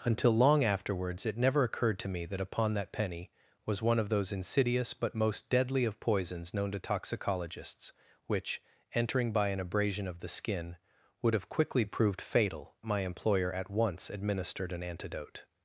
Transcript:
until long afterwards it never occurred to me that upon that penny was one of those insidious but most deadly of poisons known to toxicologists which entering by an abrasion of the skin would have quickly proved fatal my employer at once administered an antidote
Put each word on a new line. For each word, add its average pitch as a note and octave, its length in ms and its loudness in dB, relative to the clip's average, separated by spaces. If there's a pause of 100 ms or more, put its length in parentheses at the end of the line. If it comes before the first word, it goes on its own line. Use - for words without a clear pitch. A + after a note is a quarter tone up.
until A#2+ 280 4
long C3 320 6
afterwards F#2 640 0
it G#2 100 -2
never C3 260 4
occurred A2+ 360 0
to - 80 -6
me F2+ 180 -2
that F2+ 160 -4
upon A2 320 0
that G2+ 180 -2
penny F2+ 380 -4 (380)
was G#2+ 160 -2
one A#2 160 4
of G#2 100 -2
those G2+ 220 2
insidious A#2+ 640 0
but - 180 -4
most A2 380 0
deadly B2+ 340 2
of G#2+ 140 -4
poisons F#2 560 0
known G2+ 160 0
to G2 80 -4
toxicologists F#2 1120 -4 (320)
which - 380 -2 (320)
entering A#2+ 360 0
by G#2 180 2
an G2 100 0
abrasion G2 480 0
of F2 120 -8
the F2 80 -6
skin F2 500 -2 (440)
would A2+ 140 4
have G2 140 -4
quickly C3+ 360 2
proved G#2 360 0
fatal G2 540 0 (100)
my G#2 160 0
employer F#2 520 0
at F#2+ 160 -6
once G2 400 0
administered G2 640 -2
an F2 100 -4
antidote E2 600 -8 (180)